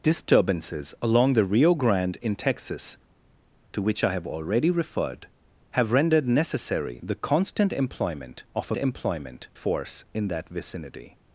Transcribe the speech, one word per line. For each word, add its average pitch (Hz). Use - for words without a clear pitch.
Disturbances 90
along 120
the 113
Rio 127
Grande 98
in 107
Texas, -
to -
which 107
I 95
have 87
already 87
referred, 104
have 113
rendered 151
necessary 95
the 101
constant 185
employment 80
of -
a 107
employment 85
force -
in 104
that 82
vicinity. 76